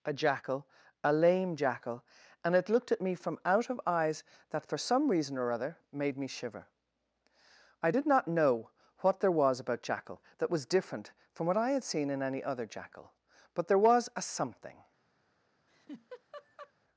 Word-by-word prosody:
A 150 - -3
jackal, 135 0 -1 0.4
a 145 - +4
lame 175 +3 +4
jackal, 125 -3 -3 0.4
and 170 +1 +2
it 180 +2 +3
looked 235 +2 +2
at 230 - +2
me 185 0 -1
from 175 -2 -6
out 200 +8 +3
of 255 - -4
eyes 160 -3 +1 0.3
that 155 -2 -5
for 155 - -4
some 255 - +2
reason 145 -6 0
or 125 -1 -1
other 125 +8 -4
made 145 -1 -3
me 135 -1 -4
shiver. 130 - -9 1.2
I 165 - +4
did 260 - +1
not 265 - +5
know 145 -9 +2 0.3
what 190 0 +2
there 195 - +4
was 140 -7 +3
about 125 -2 -4
jackal - - -6 0.2
that 160 - -1
was 160 -7 -2
different 175 - -1 0.2
from 165 - -5
what 180 - +2
I 230 +4 +2
had 275 -3 0
seen 150 -9 -2
in 135 -1 -3
any 135 0 -3
other 130 -5 -4
jackal, - - -15 0.4
but 175 -1 -3
there 200 - +6
was 235 +3 +6
a - - -4
something. - - -6
160 Hz, 175 wpm, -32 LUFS, 140-190 Hz, 1.2 s, there